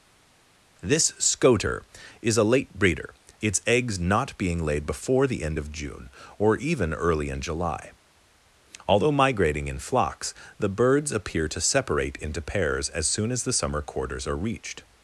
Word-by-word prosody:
This - - +4
Scoter - - +3 0.4
is 115 0 +2
a - - +6
late 130 +6 +2
breeder, 90 - 0 0.3
its 105 -3 +2
eggs 120 -4 +2
not 90 +5 0
being 85 -4 -2
laid 75 0 -2
before 130 - +1
the 115 -9 -4
end 80 0 -4
of 75 -1 -7
June, 70 -5 -11 0.3
or 105 +1 +3
even 145 - -2
early 75 -2 0
in 70 0 -7
July. 65 - -5 0.9
Although 150 +9 +4
migrating 100 - +2
in 65 - -8
flocks, - - -1 0.3
the 105 - 0
birds 130 +9 +2
appear 85 -7 -2
to - - -6
separate - - +1
into 80 +2 -7
pairs - - -2
as 80 -2 -1
soon 105 +7 0
as 125 -2 -1
the 130 - -2
summer 75 -7 0
quarters 75 - -7
are 70 - -3
reached. 110 +6 -7
95 Hz, 160 wpm, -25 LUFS, 75-115 Hz, 0.9 s, a